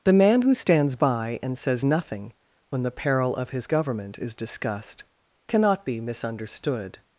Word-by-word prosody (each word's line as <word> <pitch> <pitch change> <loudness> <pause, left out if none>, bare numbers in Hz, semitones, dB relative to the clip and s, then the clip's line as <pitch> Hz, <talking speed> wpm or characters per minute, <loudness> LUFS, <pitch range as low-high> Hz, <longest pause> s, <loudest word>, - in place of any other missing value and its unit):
The 190 - +6
man 200 +6 +7
who 265 +1 +5
stands 150 - +3
by 120 -4 0
and 130 0 -3
says 130 0 -1
nothing 140 - -1 0.4
when 130 -3 -3
the 125 - -1
peril 130 -1 0
of 130 -1 -5
his 130 -3 -5
Government 125 -11 -2
is 120 -3 -7
discussed 110 -2 -6 0.4
cannot 205 -4 +3
be 120 -6 -4
misunderstood. 115 -1 -6
130 Hz, 160 wpm, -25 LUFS, 115-155 Hz, 0.4 s, man